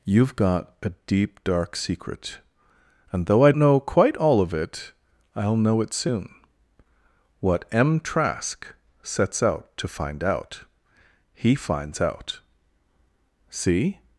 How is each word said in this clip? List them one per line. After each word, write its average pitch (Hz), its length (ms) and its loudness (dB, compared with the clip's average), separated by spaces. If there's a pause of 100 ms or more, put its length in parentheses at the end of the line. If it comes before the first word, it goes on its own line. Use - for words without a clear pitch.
You've 117 320 2
got 90 460 0
a 98 100 -6 (140)
deep 101 380 0
dark 87 320 -2
secret, - 640 -8 (720)
and 90 160 -2
though 113 180 6
I 147 100 8
know 143 240 4
quite 220 380 2
all 139 240 4
of 85 100 0
it, - 400 -6 (420)
I'll 107 220 -2
know 110 240 2
it 107 140 -4
soon. 117 400 -4 (1040)
What 90 320 0
M. 147 280 2
Trask - 760 -6 (280)
sets - 400 -4
out 101 360 -2
to - 100 -8
find 73 340 -8
out, - 420 -6 (680)
he 117 220 2
finds 76 480 -4
out. - 380 -4 (1080)
See? 104 520 -2 (180)